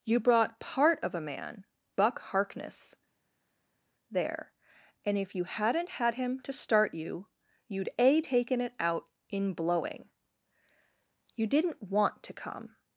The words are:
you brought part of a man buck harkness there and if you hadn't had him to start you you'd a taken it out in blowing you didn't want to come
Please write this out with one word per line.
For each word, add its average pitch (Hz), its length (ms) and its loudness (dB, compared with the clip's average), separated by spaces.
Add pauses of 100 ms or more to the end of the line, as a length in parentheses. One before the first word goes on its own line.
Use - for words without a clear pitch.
you 226 160 4
brought 233 400 4
part 320 440 4
of 185 100 -2
a 170 80 -2
man 139 420 -8 (320)
buck 214 260 2
harkness - 760 -4 (1160)
there - 440 -4 (520)
and 202 140 2
if 196 160 -4
you 180 80 0
hadn't 247 460 -2
had 240 260 0
him 254 240 -2
to 269 120 -10
start 214 440 2
you 160 320 -8 (400)
you'd 190 220 -2 (100)
a 285 220 6
taken 247 420 0
it 247 180 -6
out 170 300 -2 (200)
in 196 220 -2
blowing 170 560 -2 (1300)
you 220 100 0
didn't 311 360 2
want 196 420 0
to - 80 -12
come - 460 -12 (180)